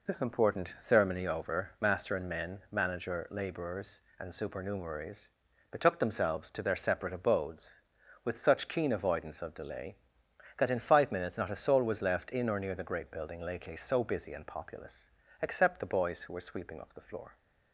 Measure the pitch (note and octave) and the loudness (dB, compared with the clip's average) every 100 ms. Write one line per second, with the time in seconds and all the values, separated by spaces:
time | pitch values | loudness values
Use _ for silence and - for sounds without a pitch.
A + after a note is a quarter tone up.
0 | - F3+ B2 - G#2+ G2 F2 - - A2+ | -4 -2 -2 4 4 4 -6 -8 6 8
1 | F#2+ F2+ F#2 D#2+ - E2 G2 - G#2+ F#2+ | 8 2 0 -2 -2 -2 -4 0 2 2
2 | - F#2+ F2+ E2+ E2+ G2 - G#2 F#2 F2+ | 0 -4 -2 -4 -4 -8 -4 0 0 -2
3 | G2 F2 - G2+ F#2+ F2 F2 F#2 G2 - | -4 -4 -4 -4 -6 -6 -6 -6 -8 -14
4 | _ _ F#2 - G#2 G2 F#2+ G2+ E2+ D2+ | _ _ -10 -4 -4 -4 -4 -4 -4 -6
5 | E2 G#2 - _ _ _ _ - F3 - | -6 -10 -14 _ _ _ _ 2 2 4
6 | A#2 - F2 D#2+ - - G2+ F#2 - F#2 | -2 0 0 0 -4 -4 -2 0 0 0
7 | F2+ F2+ A#2+ G2 D2+ D#2+ - - _ _ | -2 0 2 2 0 -8 -16 -16 _ _
8 | - - - - - C3+ - - D3+ G#2 | -20 -6 -6 2 4 4 2 -2 0 2
9 | G2 E2 D#2 D2 E2 D2+ C#2+ C2 D#2 - | 2 0 -2 -8 -8 -8 -8 -6 -8 -12
10 | _ _ _ _ - - B2+ B2 - D3+ | _ _ _ _ -20 0 2 2 8 8
11 | C#3 F#2+ F2+ - F#2+ G2+ - C3+ A#2 G#2 | 8 0 -2 -2 -2 0 4 4 4 2
12 | F#2+ F2+ - B2+ A#2+ G2+ G2 F2+ F2 F2+ | 2 0 0 -2 0 0 -2 -4 -4 -4
13 | D2+ E2 D#2 E2+ E2+ F2 - D#2+ - B2+ | -4 -8 -8 -6 -6 -6 -8 -8 0 0
14 | A2+ F#2 - D2 D#2 D2 - - - - | 2 -4 -4 -10 -10 -12 -10 -14 -14 -16
15 | - _ _ - D#3 - F3+ F3+ F#2+ - | -18 _ _ -8 -6 4 2 2 0 2
16 | F2 E2+ - F2+ - G2 F2 F2+ - - | 2 -2 -8 -8 -6 -8 -8 -12 -14 -16
17 | - - - _ _ _ _ | -12 -12 -12 _ _ _ _